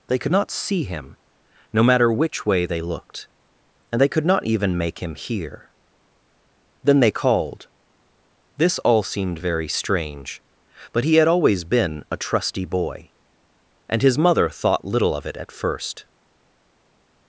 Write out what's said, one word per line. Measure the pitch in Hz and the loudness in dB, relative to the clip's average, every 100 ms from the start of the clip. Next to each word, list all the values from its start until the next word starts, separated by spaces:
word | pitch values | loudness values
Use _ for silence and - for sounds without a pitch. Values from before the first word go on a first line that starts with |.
| _ | _
They | 123 | -2
could | - | 0
not | 190 - | 0 0
see | - - 196 | -8 -4 -4
him, | 107 82 67 - _ _ _ _ _ | -2 -6 -10 -20 _ _ _ _ _
no | 110 | 2
matter | 120 127 120 | 4 4 4
which | 113 160 - - | 2 -2 -2 0
way | 92 87 | 0 0
they | 85 | -2
looked, | 85 80 _ - - _ _ _ _ _ _ | -4 -6 _ -18 -18 _ _ _ _ _ _
and | 120 | 2
they | 139 | 2
could | 165 | 2
not | 151 196 | 0 0
even | - 110 98 87 | 0 0 0 0
make | 85 - | -2 -4
him | 85 | -10
hear | 76 - 110 76 - - _ _ _ _ _ _ _ _ _ _ _ | -8 -6 -6 -6 -12 -20 _ _ _ _ _ _ _ _ _ _ _
then | 139 143 | 2 4
they | 117 | 4
called. | - 131 104 76 - - _ _ _ _ _ _ _ _ - | 2 2 2 0 -8 -20 _ _ _ _ _ _ _ _ -2
This | 127 - | 0 2
all | 117 113 | 2 2
seemed | 98 101 95 82 | 2 -4 -2 -2
very | 90 82 80 | -2 -2 -4
strange, | - - 95 78 71 65 - _ _ _ - - | -6 -2 -2 -2 -10 -14 -16 _ _ _ -20 -6
but | 120 | -4
he | 139 | 4
had | 156 156 | 4 4
always | 175 147 92 | 4 2 2
been | 82 117 87 76 - | 0 0 0 -4 -8
a | - | -8
trusty | - 107 - - 87 | -2 -2 -2 -6 -4
boy, | 92 82 - 80 _ _ _ _ _ _ _ - | -2 -4 -6 -16 _ _ _ _ _ _ _ -6
and | 113 | 2
his | 135 127 | 2 4
mother | 175 135 82 | 2 2 0
thought | - 104 95 | 0 0 0
little | 95 117 95 | 0 0 0
of | 73 | -2
it | 78 | -6
at | 71 - | -10 -14
first. | - 92 69 - - - _ _ _ _ _ _ _ _ _ _ _ | -6 -6 -6 -10 -12 -18 _ _ _ _ _ _ _ _ _ _ _